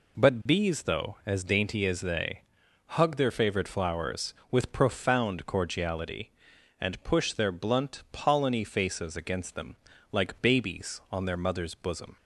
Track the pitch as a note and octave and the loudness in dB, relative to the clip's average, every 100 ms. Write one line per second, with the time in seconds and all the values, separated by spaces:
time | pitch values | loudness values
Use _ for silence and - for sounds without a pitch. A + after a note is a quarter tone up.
0 | _ - C3 A#2+ - F3+ G#3 D#3 - D#2+ | _ 6 6 6 2 4 4 0 -2 -2
1 | - - - G2+ F#2 G2+ G#2 G#2+ F#2+ F2+ | -2 -8 -2 -2 2 2 2 2 0 0
2 | F#2 E2 E2 - _ _ _ _ _ - | -2 -2 -4 -8 _ _ _ _ _ 2
3 | E3 C#3+ B2+ - G#2+ G2 F2 G2+ F2+ E2+ | 2 4 0 2 2 2 -2 -2 -2 -2
4 | D#2 - - - _ B2+ - - C3 - | -4 -4 -8 -10 _ 0 0 2 2 2
5 | - B2+ A2 F2+ - G2 E2+ - E2+ E2 | 2 2 0 -4 -2 -2 0 -2 -4 -4
6 | E2 - - _ - - _ _ F#2+ F#2 | -6 -10 -12 _ -20 -20 _ _ -6 -4
7 | - E3 - - G#2 F2 G#2 B2 C#3+ - | 0 0 0 -2 -2 -2 0 0 -2 -10
8 | - - - D3 C#3 A#2+ G2+ G#2+ F#2+ - | -16 -2 2 2 2 0 -2 -2 -2 -2
9 | E2 E2 D#2+ F#2 F2+ - A#1 - - - | -8 -8 -4 -4 -4 -10 -12 -16 -20 -20
10 | _ G#2 F#2 - A#2 B2+ G2+ E2 - - | _ -2 -2 2 4 4 0 -8 -12 -14
11 | _ F#2+ F#2+ F2 F#2 F2+ E2+ - F2+ E2 | _ -4 -2 0 -2 -2 -6 -4 -6 -6
12 | - - | -10 -18